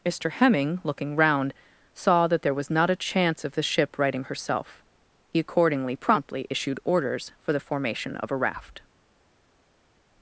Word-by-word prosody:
Mister 175 Hz, -2 st, -2 dB
Hemming, 180 Hz, -, +3 dB
looking 145 Hz, -1 st, -4 dB
round, 145 Hz, -4 st, +4 dB, 0.4 s
saw 170 Hz, -3 st, +4 dB
that 170 Hz, -1 st, +1 dB
there 140 Hz, -, +1 dB
was 145 Hz, +1 st, -5 dB
not 160 Hz, +2 st, +3 dB
a 185 Hz, -, +3 dB
chance 175 Hz, -4 st, 0 dB
of 140 Hz, -, -6 dB
the 155 Hz, -, -2 dB
ship 145 Hz, 0 st, +1 dB
righting 135 Hz, -2 st, 0 dB
herself. -, -, -5 dB, 0.4 s
He 165 Hz, -, 0 dB
accordingly 150 Hz, -6 st, +1 dB
promptly 135 Hz, 0 st, 0 dB
issued 135 Hz, 0 st, -3 dB
orders 180 Hz, -1 st, 0 dB
for 160 Hz, -, -2 dB
the 145 Hz, -, 0 dB
formation 140 Hz, -1 st, -4 dB
of -, -, -7 dB
a -, -, 0 dB
raft. -, -, -4 dB
150 Hz, 160 wpm, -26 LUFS, 140-170 Hz, 0.4 s, round